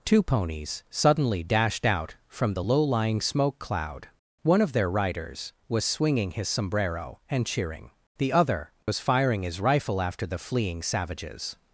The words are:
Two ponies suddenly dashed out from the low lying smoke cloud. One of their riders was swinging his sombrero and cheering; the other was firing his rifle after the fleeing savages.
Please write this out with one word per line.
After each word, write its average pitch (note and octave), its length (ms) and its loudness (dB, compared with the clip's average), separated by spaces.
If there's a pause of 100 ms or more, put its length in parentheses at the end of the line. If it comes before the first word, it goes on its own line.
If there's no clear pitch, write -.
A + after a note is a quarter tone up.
Two G#3+ 200 6
ponies D#2+ 640 -2
suddenly C3 540 2
dashed A2 420 0
out F2+ 300 0 (120)
from G#2+ 260 -2
the F2+ 100 -2
low B2 200 2
lying A2 400 0
smoke C#3+ 380 0
cloud. D#2 480 -6 (340)
One F3+ 200 4
of E3 100 0
their G#2 180 2
riders F2+ 640 -4 (160)
was A2+ 160 0
swinging B2+ 480 0
his G2+ 160 -4
sombrero F2 800 -2
and B2+ 180 0
cheering; E2 440 -4 (260)
the C3 160 0
other B2+ 480 2
was - 180 -2
firing B2+ 440 2
his F2 180 -4
rifle A2+ 400 2
after F2+ 260 -2
the F#2 120 -4
fleeing F#2+ 440 -2
savages. E2 760 -6 (160)